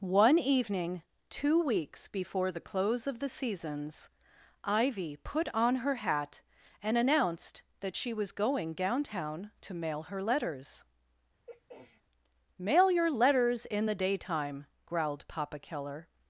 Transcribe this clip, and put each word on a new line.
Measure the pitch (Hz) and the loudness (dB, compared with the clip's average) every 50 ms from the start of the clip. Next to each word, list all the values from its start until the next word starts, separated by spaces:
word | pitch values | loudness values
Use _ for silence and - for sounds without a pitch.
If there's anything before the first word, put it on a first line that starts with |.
One | 190 180 180 196 214 247 302 339 | -2 4 6 6 8 8 8 6
evening, | - 262 277 254 240 - 202 185 170 170 180 175 - _ _ _ _ _ | 6 4 2 2 2 0 -2 -2 -2 -2 -4 -6 -10 _ _ _ _ _
two | - - - 294 311 339 | -8 -2 2 4 4 4
weeks | 330 294 226 180 151 - - - - | 4 4 2 0 0 -2 -10 -16 -16
before | - - 196 180 - - 185 185 185 | -6 -4 -4 -4 -2 -2 0 0 0
the | 165 165 | -2 -4
close | - - - 190 190 208 240 240 - | -10 -4 -2 0 2 2 0 0 -2
of | 277 247 226 | -4 -4 -4
the | 277 | -6
seasons, | 269 - - 269 240 202 170 - 156 147 147 147 151 - - - - _ _ _ _ - - - _ _ _ - | -6 -4 -4 -4 -4 -4 -4 -4 -6 -4 -4 -6 -6 -8 -12 -20 -20 _ _ _ _ -20 -20 -20 _ _ _ -4
Ivy | - 208 220 240 277 226 196 175 156 147 | 0 2 2 2 2 0 -2 -6 -6 -6
put | - _ - - 302 339 - - | -8 _ -4 -2 -2 -2 0 0
on | 220 233 240 254 | 2 2 2 2
her | 254 233 285 269 | 2 0 0 -2
hat | 226 208 196 151 147 147 - - - _ _ _ _ - - _ _ | 0 0 2 2 2 0 -4 -10 -20 _ _ _ _ -20 -20 _ _
and | - 214 233 | -2 0 2
announced | 240 240 254 294 302 226 175 165 165 - - - - _ _ _ _ | 2 4 4 4 4 4 2 0 -4 -10 -14 -14 -16 _ _ _ _
that | - 190 190 | -6 -6 -4
she | - - 247 226 | -4 -4 -4 -2
was | 214 208 190 | -2 -4 -4
going | - - 202 247 285 233 165 165 160 | 0 0 0 0 2 0 -2 -4 -2
downtown | - 185 190 233 285 294 - 214 196 156 151 156 165 202 214 _ _ | -2 0 0 0 0 -2 -2 -4 -4 -4 -4 -6 -6 -8 -12 _ _
to | - - 185 | -12 -10 -6
mail | 170 165 160 151 151 156 | -4 -2 -2 -4 -4 -6
her | - 196 190 | -6 -6 -4
letters. | 196 214 247 294 269 180 147 131 139 - - - - _ _ _ _ _ _ _ _ _ _ _ _ - - _ _ _ - - 254 - _ _ _ _ _ _ _ _ _ _ _ _ _ | 0 0 0 0 0 -2 -4 -6 -10 -12 -14 -14 -16 _ _ _ _ _ _ _ _ _ _ _ _ -20 -20 _ _ _ -20 -20 -20 -20 _ _ _ _ _ _ _ _ _ _ _ _ _
"Mail | - 180 190 254 339 381 381 | -6 -2 4 6 6 6 6
your | 359 349 339 330 | 4 4 2 2
letters | 294 214 233 277 277 262 240 240 247 226 - | 4 4 4 4 6 4 4 2 0 -2 -4
in | - 208 208 220 | -4 -2 0 2
the | 220 208 | 0 0
daytime," | 175 190 190 196 185 - - 170 156 147 143 139 139 143 _ _ _ _ | 0 0 0 0 -2 -2 -2 -2 -2 -2 -2 -6 -8 -10 _ _ _ _
growled | - 170 170 156 151 143 147 - | -4 -2 -2 0 -2 -2 -6 -10
Papa | - - 165 151 - - 147 | -10 -6 -6 -4 -4 -6 -12
Keller. | - - 170 147 143 143 139 156 165 _ _ _ _ | -10 -8 -8 -6 -6 -6 -8 -10 -12 _ _ _ _